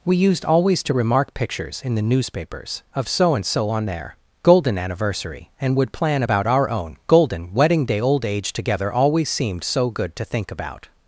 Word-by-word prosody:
We 185 0 +2
used 185 -1 +2
always 170 +3 +3
to 145 - -1
remark 125 +2 +1
pictures - - -6
in 125 -3 -3
the 110 - -1
newspapers, 115 0 -3
of 135 -5 -3
So 175 +1 +3
and 100 - -4
so 105 - 0
on 110 -1 -2
their 85 -9 -8 0.3
"golden 175 - +6
anniversary," 90 +3 -5
and 130 -1 0
would 135 -1 +1
plan 150 -5 -1
about 105 -3 +1
our 135 +3 +3
own 90 -9 -6
"golden 125 - +3
wedding 150 +4 +3
day" 105 -4 -1
old 130 0 +1
age 100 -2 -3
together 100 -3 -3
always 145 +5 +2
seemed 95 - -3
so 125 - 0
good 90 -5 -5
to 115 - -6
think 110 -4 -5
about. - - -10
125 Hz, 195 wpm, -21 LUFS, 105-145 Hz, 0.3 s, golden